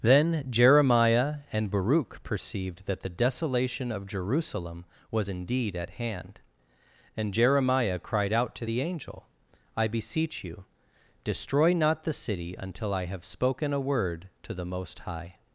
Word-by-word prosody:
Then 145 +5 +5
Jeremiah 125 +1 +6 0.2
and 110 -1 0
Baruch 110 - 0
perceived 95 0 -4
that 95 -1 -3
the 95 - -4
desolation 125 - 0
of 100 -3 -6
Jerusalem 95 - -3 0.3
was 110 -3 -1
indeed 100 +3 -3
at 85 0 -5
hand; 100 -6 -7 0.8
and 105 -3 -3
Jeremiah 130 -5 +3
cried 105 +1 -1
out 120 +2 +1
to 115 - -6
the 115 +3 -1
angel, 170 -1 -6 0.5
"I 110 0 +1
beseech 115 +9 0
you, 100 -3 -10 0.6
destroy 155 +5 +3
not 160 -2 +2
the 160 - 0
city 90 - -1
until 95 +2 -5
I 95 -2 -1
have 90 0 -8
spoken 130 +7 0
a 140 - 0
word 95 -11 -2
to - - -8
the 90 -4 -6
Most 90 -2 -6
High." 85 0 -9
115 Hz, 145 wpm, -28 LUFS, 95-130 Hz, 0.8 s, Jeremiah